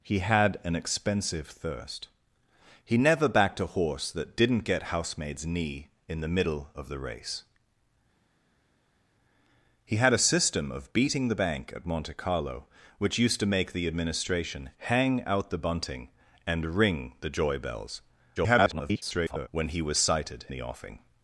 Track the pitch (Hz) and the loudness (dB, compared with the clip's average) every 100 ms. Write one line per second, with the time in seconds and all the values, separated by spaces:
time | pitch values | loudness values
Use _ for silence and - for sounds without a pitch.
0 | - 101 92 107 104 90 87 85 - - | -2 -2 4 6 4 2 -2 -2 -2 -2
1 | - 101 - 82 73 - 82 65 55 - | 0 -2 -2 -6 -8 -10 -8 -8 -10 -14
2 | - _ _ _ _ _ - - - 117 | -14 _ _ _ _ _ -20 -20 0 4
3 | 143 156 147 107 98 - 87 98 80 67 | 6 6 4 6 4 2 -4 0 0 -2
4 | - - 71 - 120 117 - 87 - 85 | -6 -6 -6 4 4 4 0 -2 0 -4
5 | 82 - 76 69 80 87 78 67 - _ | -4 -6 -8 -6 -4 -2 -4 -6 -14 _
6 | - 80 78 90 85 76 71 73 65 69 | -10 -6 0 2 2 -2 -8 -14 -10 -8
7 | 65 57 - - - _ _ _ _ _ | -8 -10 -10 -10 -12 _ _ _ _ _
8 | _ _ _ _ _ _ _ _ _ _ | _ _ _ _ _ _ _ _ _ _
9 | _ _ _ _ _ _ _ _ _ 110 | _ _ _ _ _ _ _ _ _ 4
10 | 127 117 - 165 - 92 71 65 - 110 | 6 6 4 4 2 0 -4 -6 -2 2
11 | 143 147 123 98 92 71 - - 85 82 | 2 2 0 2 0 0 -8 -10 -4 -4
12 | 78 - 95 87 71 62 - - - _ | -4 -8 -2 -2 -2 -8 -14 -20 -20 _
13 | 101 - 120 - 104 95 90 90 85 82 | -2 2 2 2 2 2 0 -2 -2 0
14 | 82 78 - 90 80 76 67 _ - 123 | -2 -4 -2 -2 -2 -8 -14 _ 0 2
15 | 131 127 - 98 - 85 85 85 - 64 | 2 0 0 -2 -2 -4 -2 -2 -4 -8
16 | 62 _ _ _ - 82 80 87 107 78 | -12 _ _ _ -4 -2 -2 4 4 2
17 | 62 - 78 78 76 69 64 57 50 - | -6 -10 -6 0 0 0 -4 -8 -12 -14
18 | _ _ _ - 90 120 - 76 73 104 | _ _ _ -2 4 6 6 2 -4 -4
19 | - 90 82 76 65 80 76 85 76 73 | -2 -2 -2 -4 -4 -2 -2 0 0 2
20 | - 80 73 65 - 65 60 57 50 53 | 2 2 -2 -10 -10 -10 -8 -10 -14 -16
21 | _ _ | _ _